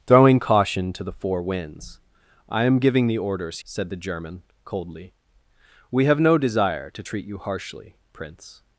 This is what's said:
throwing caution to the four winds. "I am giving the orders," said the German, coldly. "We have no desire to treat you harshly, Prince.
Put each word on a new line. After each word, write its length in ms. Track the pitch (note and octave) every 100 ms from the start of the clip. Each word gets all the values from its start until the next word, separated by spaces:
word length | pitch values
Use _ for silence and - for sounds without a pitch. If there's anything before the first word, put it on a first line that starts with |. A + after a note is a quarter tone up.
| -
throwing 320 | B2+ C3+ C3
caution 540 | - G#2+ G2 - F#2
to 100 | F2
the 100 | F#2
four 280 | - G2 F#2
winds. 580 | F2 F#2 D#2 D2+ - - _ _ _ _ _
"I 160 | G#2+
am 140 | B2 C3
giving 280 | C3 B2+ A#2+
the 100 | A2+
orders," 420 | G2 F#2+ E2 -
said 260 | - - F2+
the 60 | F#2
German, 460 | F#2 E2+ E2 F2+ _ _
coldly. 500 | - G2+ E2+ D#2+ F#2 _ _ _ _ _ _ _ _
"We 160 | B2 C#3
have 140 | D3
no 180 | D#3+ E3
desire 520 | C3+ G#2+ G2 D#2 C#2+
to 140 | -
treat 240 | G2+ G#2 G2
you 120 | G2
harshly, 580 | G#2 F#2+ - B1 G#2 _ _
Prince. 480 | - D#2 D#2+ - - _